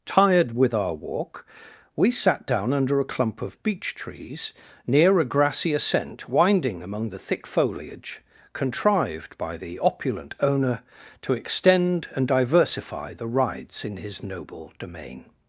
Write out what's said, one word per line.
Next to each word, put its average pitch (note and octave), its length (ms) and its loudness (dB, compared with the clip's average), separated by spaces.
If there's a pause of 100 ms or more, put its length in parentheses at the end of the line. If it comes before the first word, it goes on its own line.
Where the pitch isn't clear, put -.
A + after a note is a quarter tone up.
Tired F3+ 500 4
with A#2+ 180 4
our G2 200 0
walk, D#2 520 -8 (500)
we F#3+ 140 4
sat - 380 0
down A2+ 260 2
under C#3 260 2
a C3+ 60 0
clump A#2 360 -2
of G2+ 220 -8
beech - 300 -4
trees, - 600 -12 (340)
near E3+ 320 6
a D3+ 60 2
grassy C#3+ 480 2
ascent, A#2 540 -2
winding C#3 540 4
among G#2 280 -4
the F#2 100 -8
thick - 280 -6
foliage, F2 760 -4 (320)
contrived C3+ 840 -2
by E2 200 -6
the F2 220 -8
opulent - 600 -2
owner C3+ 420 0 (400)
to C3+ 120 -2
extend F3+ 800 2
and C3+ 120 0
diversify C3 840 0
the A#2 140 -8
rides A#2 560 -4
in G#2 140 -6
his G2+ 260 -10
noble F2 540 -10
domain. D2 520 -12 (180)